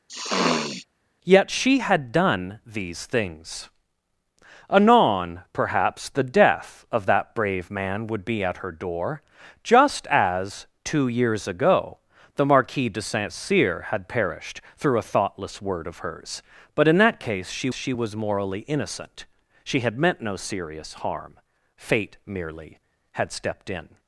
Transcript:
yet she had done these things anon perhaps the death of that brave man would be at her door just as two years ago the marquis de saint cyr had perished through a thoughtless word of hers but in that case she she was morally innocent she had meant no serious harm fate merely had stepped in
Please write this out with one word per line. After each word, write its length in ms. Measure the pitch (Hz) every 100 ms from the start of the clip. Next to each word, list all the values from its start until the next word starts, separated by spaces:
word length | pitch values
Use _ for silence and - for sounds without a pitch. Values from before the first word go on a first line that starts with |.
| _ - - - - - 73 - - _ _ _
yet 280 | - 190 -
she 280 | - 254 269
had 340 | 202 180 123
done 480 | 110 185 98 92 107
these 400 | 120 107 90 82
things 640 | - 123 98 78 82 - - _ _ _ _ _ _ _ - - -
anon 720 | 202 208 240 151 95 87 87 -
perhaps 560 | - 107 104 98 - -
the 140 | -
death 640 | 131 196 170 82 - - _
of 140 | 120
that 300 | 101 98 -
brave 340 | - 104 95 87
man 380 | 101 95 101 113
would 180 | 110
be 180 | 92 113
at 160 | 92 -
her 120 | 95
door 500 | 80 92 85 95 151 _ _ - _
just 440 | - 233 285 - -
as 580 | 143 98 92 98 - - _
two 260 | - 156 127
years 380 | 117 120 107 101
ago 520 | 90 151 165 87 - _ _ _ -
the 100 | 143
marquis 420 | 135 123 - 123
de 140 | 107
saint 300 | - 113 101
cyr 560 | - - 196 110 85 -
had 200 | 107 92
perished 540 | 123 95 80 - - - _
through 200 | 156 117
a 120 | -
thoughtless 520 | 123 98 - 95 -
word 260 | 98 87 82
of 120 | 85
hers 420 | 87 80 - - _ - _
but 140 | - 151
in 80 | 170
that 240 | 220 -
case 300 | - 98 92
she 180 | - 131
she 180 | - -
was 240 | 120 117
morally 460 | 104 107 101 98 95
innocent 640 | - 147 98 - 78 - - _ _ _
she 160 | - 139
had 180 | 117 110
meant 220 | 175 -
no 160 | 113 92
serious 560 | - 101 80 78 -
harm 480 | - 98 78 73 _ _ _ _
fate 400 | _ - 127 95 -
merely 540 | - 95 82 80 78 - _ _ _
had 220 | - 98
stepped 360 | - 104 - -
in 240 | 90 76 _